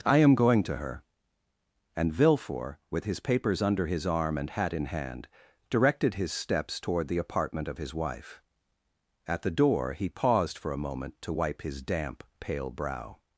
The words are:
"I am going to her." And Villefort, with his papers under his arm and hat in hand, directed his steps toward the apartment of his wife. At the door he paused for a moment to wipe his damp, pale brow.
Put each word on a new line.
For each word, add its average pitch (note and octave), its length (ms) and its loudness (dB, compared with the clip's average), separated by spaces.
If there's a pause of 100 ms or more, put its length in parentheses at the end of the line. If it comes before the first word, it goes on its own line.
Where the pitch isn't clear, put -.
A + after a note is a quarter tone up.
"I B2 120 6
am D3 160 8
going A#2+ 300 6
to C#2+ 140 -4
her." C2+ 260 -8 (920)
And E2 180 2
Villefort, D#2 640 2 (120)
with E2 140 -2
his G2+ 160 -4
papers A#2 420 0
under G2+ 240 2
his E2 220 -2
arm E2 300 0
and C#2+ 120 -4
hat G2 240 -2
in D#2 120 -2
hand, C2 420 -8 (420)
directed B2+ 460 2
his F#2 180 -4
steps - 460 -4
toward E2+ 280 0
the F2 120 0
apartment D#2+ 480 -2
of D2 100 -6
his C#2+ 160 -8
wife. D2 480 -6 (840)
At E2+ 160 -2
the F#2+ 80 0
door E2+ 420 2
he F#2 160 -4
paused G#2+ 480 0
for D#2 140 -6
a C#2+ 140 -4
moment C2+ 360 -6
to E2+ 120 -6
wipe D#2 320 -2
his C#2 180 -6
damp, D2+ 420 -6 (160)
pale C#2 320 -6
brow. C2 480 -8 (180)